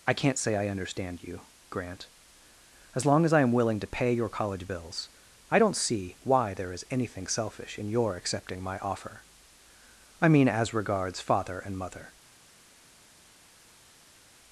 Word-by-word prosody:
"I 130 - +6
can't 140 -3 +2
say 110 -2 +1
I 100 0 0
understand 95 -2 -6
you, 90 0 -12 0.3
Grant. 90 -2 -9 0.9
As - - -1
long 145 +3 +7
as 165 0 +3
I 155 - +8
am 125 -3 +4
willing 115 -3 +3
to 95 - -7
pay 125 +3 0
your 120 -2 0
college 95 -4 -5
bills, 85 -3 -7 0.4
I 190 - +7
don't 215 -2 +5
see 95 -7 -1
why 130 -6 +3
there 95 -1 -7
is 90 - -9
anything 120 -8 -4
selfish - - -4
in 105 - -6
your 110 -2 +1
accepting 90 +1 -5
my 95 +1 -6
offer." 95 -1 -7 1.0
"I 170 - +7
mean 140 -5 +8
as 115 -1 0
regards 95 -4 -2
father - - -1
and 100 -1 -9
mother." 90 -1 -11
105 Hz, 155 wpm, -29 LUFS, 95-125 Hz, 1.0 s, I